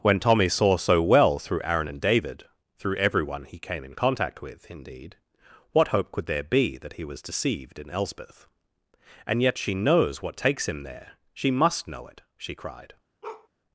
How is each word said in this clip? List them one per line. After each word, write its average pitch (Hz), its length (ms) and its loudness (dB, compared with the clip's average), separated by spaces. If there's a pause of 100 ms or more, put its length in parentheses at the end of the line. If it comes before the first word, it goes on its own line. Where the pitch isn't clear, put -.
When 98 180 4
Tommy 110 300 4
saw 95 280 4
so 87 220 4
well 92 380 6
through 85 260 -4
Aaron 82 240 -2
and 71 140 -10
David, 98 460 0 (320)
through 95 180 -2
everyone 78 480 0
he - 160 -16
came 78 240 -6
in 67 120 -16
contact 123 460 -2
with, 69 300 -14
indeed, 69 460 -14 (560)
what 156 160 4
hope - 240 0
could 82 120 -4
there 73 180 -2
be 95 340 0
that - 160 -12
he 85 100 -10
was 71 180 -10
deceived 76 560 -6
in 73 120 -12
Elspeth? - 580 -6 (800)
"And 117 140 0
yet 127 160 2
she - 160 -2
knows 101 480 2
what 82 160 -8
takes - 320 0
him 73 140 -6
there; 65 340 -16 (160)
she 135 180 0
must 147 340 2
know 64 220 -10
it!" - 140 -20 (160)
she - 180 -12
cried. - 380 -14 (800)